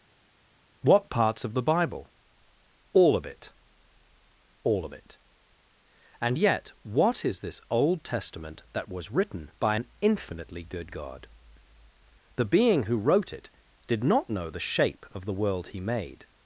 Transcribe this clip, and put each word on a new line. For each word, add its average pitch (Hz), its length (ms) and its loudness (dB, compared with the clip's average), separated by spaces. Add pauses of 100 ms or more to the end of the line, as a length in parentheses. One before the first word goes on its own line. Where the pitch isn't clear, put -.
(840)
What 190 260 6
parts 110 360 0
of 107 80 -6
the 123 100 -2
bible? 147 460 0 (840)
All 170 220 8
of 73 120 -2
it; - 240 -16 (1120)
all 101 200 2
of 71 100 -10
it; - 260 -20 (1000)
and 120 200 0
yet 165 340 0 (120)
what 147 420 0
is 110 160 -2
this 87 180 -8 (100)
old 151 320 2
testament 80 720 -8
that 98 160 -6
was 90 240 -8
written 117 480 -4
by 107 160 2
an 110 140 -2 (160)
infinitely 85 640 -2
good 85 260 -10
God? 67 380 -12 (1080)
The 120 80 0
being 185 380 4
who 110 160 0
wrote 160 340 2
it - 160 -14 (380)
did 113 180 0
not 233 240 2
know 90 220 -4
the 80 80 -10
shape - 540 -2
of 92 120 -10
the 101 80 -4
world 95 360 -2
He 92 120 -10
made. 92 460 -6 (180)